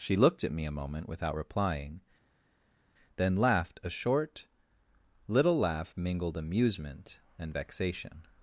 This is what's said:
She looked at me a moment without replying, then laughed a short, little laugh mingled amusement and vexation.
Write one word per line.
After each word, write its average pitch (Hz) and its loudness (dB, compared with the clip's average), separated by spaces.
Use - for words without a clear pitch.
She - 0
looked 120 4
at - -2
me 80 -2
a 76 -4
moment 71 -6
without 78 -4
replying, 78 -2
then 92 2
laughed 107 2
a 92 -6
short, - -2
little 151 4
laugh 82 0
mingled 87 -2
amusement 80 -2
and 80 -8
vexation. 85 -6